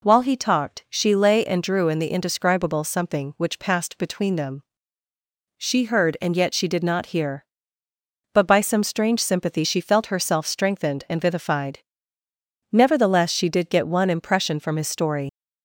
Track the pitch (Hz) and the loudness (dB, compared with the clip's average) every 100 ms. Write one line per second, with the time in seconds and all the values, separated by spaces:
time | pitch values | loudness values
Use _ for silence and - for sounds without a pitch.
0 | 202 226 254 254 - 165 139 - _ - | 6 4 4 -2 0 0 -2 -12 _ -2
1 | 214 202 202 220 - 180 175 190 165 156 | 2 4 4 4 2 -2 -2 0 0 0
2 | 160 180 175 - 185 185 170 156 151 185 | -2 -4 -4 -2 0 0 0 -2 -4 -4
3 | 175 151 139 - 170 - - 175 - - | -4 -6 -6 -4 -4 -4 -4 -2 -4 -8
4 | 175 - 196 175 135 139 _ _ _ _ | -8 -4 -2 -2 -4 -8 _ _ _ _
5 | _ _ _ _ _ _ - 254 226 226 | _ _ _ _ _ _ -2 -2 0 2
6 | 165 - 175 175 180 - 180 175 175 175 | 2 0 -2 0 0 -2 -2 0 0 -2
7 | - 165 147 139 _ _ _ _ _ _ | -2 -4 -4 -6 _ _ _ _ _ _
8 | _ _ _ 214 190 202 208 214 208 - | _ _ _ 2 4 4 4 0 0 0
9 | 220 233 - 180 170 - 156 175 - 208 | 0 0 0 -2 -2 -2 -2 -2 2 0
10 | - 185 - 160 - - 196 196 156 139 | 2 -4 0 -2 -2 -2 -2 0 -4 -4
11 | - 165 175 170 - 147 139 - _ _ | -6 -2 -2 -2 -2 -4 -4 -10 _ _
12 | _ _ _ _ _ _ _ 214 262 302 | _ _ _ _ _ _ _ 4 6 4
13 | 208 185 170 - 175 175 170 180 151 175 | 4 4 2 0 0 0 0 0 0 0
14 | 190 165 - 190 - 151 - 156 151 - | 0 -2 0 -2 0 -4 -2 -4 -4 -4
15 | 160 147 139 _ _ _ | -2 -2 -6 _ _ _